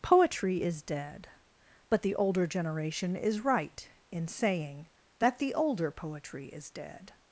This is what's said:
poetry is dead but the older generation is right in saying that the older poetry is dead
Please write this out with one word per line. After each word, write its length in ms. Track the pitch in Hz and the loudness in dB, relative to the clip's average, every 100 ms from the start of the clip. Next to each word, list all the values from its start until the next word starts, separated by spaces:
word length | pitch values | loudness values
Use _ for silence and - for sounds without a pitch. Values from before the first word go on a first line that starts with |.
poetry 600 | - 359 349 - 190 185 | 8 8 8 4 0 2
is 200 | 175 156 | 0 -2
dead 460 | - 147 143 - - - _ _ _ - _ | -4 -4 -4 -12 -18 -20 _ _ _ -20 _
but 120 | 214 | 0
the 120 | 196 | 0
older 320 | - 196 185 175 | 2 2 2 2
generation 720 | 185 165 156 156 156 180 185 | 0 -2 -2 -4 -2 -4 0
is 280 | 220 214 | 0 0
right 460 | 262 240 147 - - - _ | 2 2 0 -12 -18 -20 _
in 160 | 170 165 | -8 -6
saying 600 | - 220 180 147 143 160 _ _ _ | 0 0 0 -4 -10 -16 _ _ _
that 200 | 247 254 | 2 2
the 160 | 269 | -2
older 360 | - 311 208 160 | 0 0 2 -2
poetry 560 | - 160 151 - 151 139 | -4 -10 -10 -12 -12 -12
is 240 | 147 - | -14 -14
dead 420 | - 151 - 196 - _ | -12 -12 -14 -20 -20 _